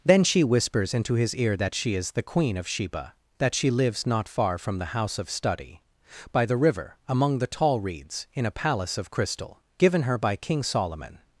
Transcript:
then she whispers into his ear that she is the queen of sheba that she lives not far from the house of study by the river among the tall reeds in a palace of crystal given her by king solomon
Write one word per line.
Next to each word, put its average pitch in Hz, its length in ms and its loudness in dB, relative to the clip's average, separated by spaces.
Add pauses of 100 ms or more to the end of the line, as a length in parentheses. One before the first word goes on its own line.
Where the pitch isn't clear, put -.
then 185 200 8
she 175 200 4
whispers 117 500 2
into 120 200 0
his 117 220 0
ear 113 220 0
that 95 180 -2
she 107 200 -2
is 92 160 -4
the 120 120 -2
queen 131 340 0
of 90 100 -6
sheba 82 460 -6 (240)
that 131 180 0
she 139 160 2
lives 123 340 0
not 113 220 0
far 95 300 0
from 98 200 -4
the 87 200 -6
house 110 200 -2
of 95 120 -8
study - 520 -6 (500)
by 120 140 2
the 120 120 0
river 123 400 0 (100)
among 135 320 2
the 123 80 0
tall 143 320 0
reeds 82 540 -8
in 127 120 -2
a 107 60 -2
palace 110 460 -2
of 98 120 -8
crystal - 500 -6 (180)
given 180 260 4
her 123 140 0
by 110 180 0
king 147 280 -4
solomon 82 560 -4 (220)